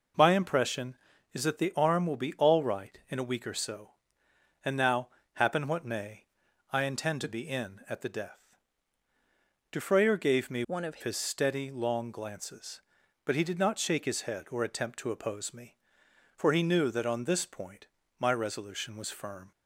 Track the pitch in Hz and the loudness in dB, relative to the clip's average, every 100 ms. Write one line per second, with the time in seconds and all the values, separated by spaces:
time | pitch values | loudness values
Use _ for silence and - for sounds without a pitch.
0 | _ - 156 190 180 135 120 - 127 131 | _ 8 8 8 4 2 2 -2 -8 -12
1 | _ _ _ - 147 151 170 - 156 175 | _ _ _ -2 -2 0 -2 2 4 4
2 | 175 131 131 - 147 160 135 98 98 - | 0 -2 -4 4 6 6 4 -2 -6 -20
3 | _ 131 123 123 120 - - 104 104 _ | _ -6 -4 -4 -4 -6 -6 -8 -14 _
4 | _ _ _ _ _ _ 135 135 131 123 | _ _ _ _ _ _ -4 2 2 2
5 | 127 _ _ - 117 156 143 170 123 113 | -4 _ _ 2 2 2 -2 -4 -4 -6
6 | 104 107 _ _ _ _ _ 135 139 131 | -8 -14 _ _ _ _ _ -2 -2 -2
7 | 160 147 - 110 160 131 101 101 - 117 | -4 -2 -4 -6 -4 -4 -6 -10 -10 -8
8 | 127 107 98 - _ _ _ _ _ _ | -6 -6 -10 -14 _ _ _ _ _ _
9 | _ _ _ _ _ _ _ 156 - 190 | _ _ _ _ _ _ _ -10 2 4
10 | 214 208 143 131 127 123 120 180 170 - | 6 4 4 2 0 -6 -4 -4 -6 -6
11 | 120 104 - - 139 135 135 135 117 117 | -6 -4 -6 0 0 0 -8 -4 -2 -2
12 | 117 107 107 101 - - - - _ _ | -4 -10 -10 -10 -14 -14 -16 -16 _ _
13 | _ _ - 139 170 175 196 220 - 156 | _ _ -2 0 0 2 2 2 -2 0
14 | 139 113 - 101 - 120 113 - 117 - | 0 -4 -4 -8 -6 -2 -2 -2 -6 -4
15 | 123 104 117 104 - 120 120 _ _ _ | -6 -4 -6 -6 -12 -12 -20 _ _ _
16 | _ _ _ _ 160 160 170 175 135 117 | _ _ _ _ 2 2 4 4 2 0
17 | 117 117 123 180 - - 92 - - _ | -2 -2 0 -2 -2 -10 -14 -16 -20 _
18 | _ _ 123 123 107 104 101 98 - 107 | _ _ 0 2 -2 -6 -10 -10 -10 -10
19 | 107 - 104 95 95 _ | -10 -10 -12 -12 -18 _